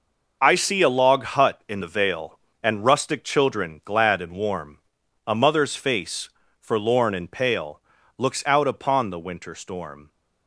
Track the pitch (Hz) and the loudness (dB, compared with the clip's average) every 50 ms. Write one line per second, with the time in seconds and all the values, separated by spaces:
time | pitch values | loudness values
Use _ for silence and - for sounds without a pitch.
0 | _ _ _ _ _ _ _ _ 131 143 175 180 - - 202 190 175 139 127 131 | _ _ _ _ _ _ _ _ 4 4 4 4 0 -2 0 2 2 2 4 4
1 | 127 131 135 135 117 - - 139 139 113 - _ _ - 104 98 90 82 80 104 | 4 4 4 4 0 -4 2 2 2 2 2 _ _ -10 -8 -8 -8 -4 0 0
2 | 101 98 87 82 78 78 - _ _ _ _ _ - 113 110 101 101 127 143 - | 0 0 0 -4 -8 -14 -16 _ _ _ _ _ -2 -2 -2 2 2 2 2 2
3 | - - 160 127 _ - - 151 139 135 - 104 90 82 78 78 _ - 101 113 | 0 -6 -8 -8 _ -2 0 2 2 2 0 -2 -6 -6 -8 -16 _ -2 0 2
4 | 113 107 98 87 90 82 87 95 107 104 98 87 76 73 76 _ _ _ _ _ | 4 4 2 0 -4 -10 -6 -4 -2 -2 -2 -4 -6 -12 -18 _ _ _ _ _
5 | _ _ _ _ _ - 107 110 131 151 156 160 143 131 - - - 135 127 98 | _ _ _ _ _ -4 0 2 2 4 4 2 0 -2 -4 -4 -2 -2 -2 -2
6 | 82 - - - - - _ _ _ _ _ _ _ - 117 107 104 113 120 127 | -4 -6 -10 -10 -10 -14 _ _ _ _ _ _ _ -4 -2 0 2 2 2 2
7 | 117 110 98 90 87 87 - - 127 127 113 87 78 76 73 _ _ _ _ _ | 2 0 -2 -4 -8 -10 -6 -4 -2 0 0 -2 -4 -8 -12 _ _ _ _ _
8 | _ _ _ - 117 131 - - - 147 139 147 147 135 117 _ - 139 135 135 | _ _ _ -4 -4 -4 -2 -2 0 2 2 2 2 0 -4 _ -2 0 0 0
9 | 120 101 87 85 82 92 87 85 - 90 80 - - - 95 90 85 78 71 73 | 0 -2 -6 -8 -8 -8 -10 -10 -12 -14 -16 -16 -12 -10 -10 -10 -10 -12 -14 -18
10 | 73 73 _ _ _ _ _ _ _ | -20 _ _ _ _ _ _ _ _